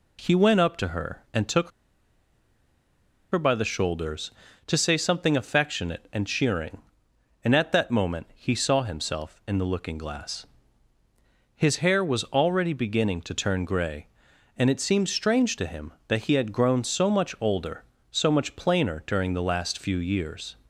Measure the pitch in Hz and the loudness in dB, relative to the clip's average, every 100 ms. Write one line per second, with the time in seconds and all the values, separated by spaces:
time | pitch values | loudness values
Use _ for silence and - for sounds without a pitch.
0 | _ - - 180 208 208 170 - 87 85 | _ -8 0 4 6 6 2 0 -4 -4
1 | - - _ 113 101 170 170 _ _ _ | -6 -10 _ -2 2 0 0 _ _ _
2 | _ _ _ _ _ _ _ _ _ _ | _ _ _ _ _ _ _ _ _ _
3 | _ _ _ 180 143 117 107 - 92 85 | _ _ _ 0 2 2 -2 0 0 0
4 | 80 78 - - - - - 156 - 160 | -4 -6 -12 -16 -20 -20 -4 -2 2 0
5 | - 175 165 143 - 147 147 - 87 82 | 0 0 2 0 2 0 0 -4 -6 -6
6 | - 107 101 - 131 90 80 - _ _ | -6 -4 -4 0 0 0 -4 -12 _ _
7 | _ _ _ _ 117 143 160 175 - 120 | _ _ _ _ 2 2 4 0 2 0
8 | 92 82 - - - 117 - 135 117 78 | 0 -4 -10 -8 -4 -2 2 0 0 -6
9 | - 80 76 - - 98 92 90 - 80 | -6 -6 -8 -12 -4 -2 0 -2 -4 -8
10 | 78 71 - - - _ _ _ _ _ | -8 -10 -10 -12 -14 _ _ _ _ _
11 | _ _ _ _ _ _ 156 - 175 190 | _ _ _ _ _ _ 0 2 0 2
12 | 180 120 - 135 170 185 170 139 113 113 | 0 -2 0 2 2 2 -2 -2 0 2
13 | 107 87 - 90 104 92 87 92 85 76 | 0 -2 -6 -4 -2 0 0 0 -2 -6
14 | - _ _ _ _ - 127 131 - 202 | -14 _ _ _ _ 0 0 2 0 0
15 | 190 - 214 240 240 - 82 78 76 - | 2 -2 0 2 0 -2 -6 -6 -12 -16
16 | - 110 - 143 110 107 123 127 117 - | -4 -2 2 0 2 2 2 2 0 0
17 | 190 202 180 - 110 95 80 76 _ _ | 2 2 0 -2 0 0 -4 -10 _ _
18 | _ - 160 147 - - 180 180 120 78 | _ 0 2 2 0 -4 0 2 0 -2
19 | - 98 92 90 90 87 87 - - 92 | -2 0 0 0 0 -2 -4 -6 -2 -2
20 | 87 98 78 - - - | 0 -2 -4 -10 -16 -16